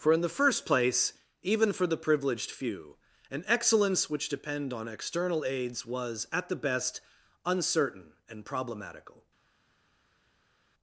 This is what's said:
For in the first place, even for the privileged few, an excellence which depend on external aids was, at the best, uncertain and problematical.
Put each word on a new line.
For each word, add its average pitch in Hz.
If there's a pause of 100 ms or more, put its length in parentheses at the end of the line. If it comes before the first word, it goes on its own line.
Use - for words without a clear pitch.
For 156
in 165
the 170
first 269
place, 127 (300)
even 208
for 185
the 165
privileged 139
few, 87 (320)
an 147
excellence 208
which 147
depend 147
on 113
external 165
aids 127
was, 120
at 170
the 180
best, 127 (440)
uncertain 139 (140)
and 107
problematical. 104 (1600)